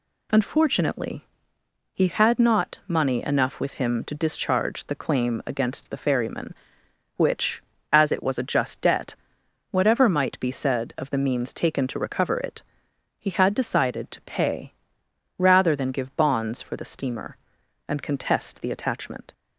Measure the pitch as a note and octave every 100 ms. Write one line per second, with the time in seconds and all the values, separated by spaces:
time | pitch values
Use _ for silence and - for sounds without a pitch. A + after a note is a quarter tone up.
0 | _ _ _ A3 - D#4 D#4 - D#3+ -
1 | - D3+ _ _ _ _ _ _ _ -
2 | F3+ - A3 A#3+ A#3 G#3+ - - - E3
3 | C#3+ B2 C#3+ C#3+ C3 - C3+ - B2 A#2+
4 | B2 D3 D#3+ - - B2 - - - -
5 | - C#3 A#2+ A2+ - C#3+ B2 - - C3+
6 | - C3 A2+ - - - _ _ _ _
7 | _ - D#3 - - - _ _ _ D3+
8 | D3+ - - C3 C3 C3+ A#2 - F3 G#2+
9 | - - _ _ _ _ _ F#3 F#3+ A#3
10 | A#3+ D#3+ C3 - B2+ - C#3+ B2 B2 -
11 | D3 C#3 C#3 B2 A#2+ - E3 - C3 -
12 | G#2 - E3+ G2 - - _ _ _ _
13 | _ _ G3 - F#3+ G#3 A#3+ E3+ C3 A#2
14 | - - - - C#3 D#2+ C#3+ _ _ _
15 | _ _ _ - F#3 F#3 F3+ C#3+ C3 C3
16 | C3 - D3+ A#2+ A2 A#2+ - B2+ - -
17 | C3 A#2 - - _ _ _ _ - D3
18 | - C#3 - B2+ - - B2 A#2 - A#2+
19 | - - - _ _